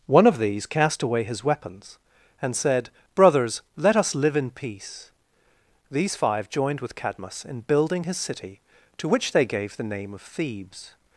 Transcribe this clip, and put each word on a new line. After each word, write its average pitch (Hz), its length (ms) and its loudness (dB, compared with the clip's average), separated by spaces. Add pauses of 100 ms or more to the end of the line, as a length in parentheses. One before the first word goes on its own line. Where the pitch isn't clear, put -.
One 170 200 8
of 185 100 4
these 104 280 -2
cast 156 380 0
away 117 200 0
his 107 200 -8
weapons 107 540 -4 (440)
and 127 140 -4
said, 127 340 0 (260)
"Brothers, 143 460 6 (160)
let 190 180 2
us 208 200 2
live 143 200 2
in 135 140 -2
peace!" - 600 -12 (800)
These 165 260 -2
five 107 340 0
joined 143 300 -2
with - 160 -10
Cadmus - 500 -10
in 127 160 -10
building 160 440 0
his 180 140 -6
city, - 440 -10 (360)
to - 100 -6
which 233 240 0
they 151 140 4
gave 104 320 -6
the 131 60 -6
name 101 300 -8
of 98 80 -16
Thebes. 107 680 -10 (240)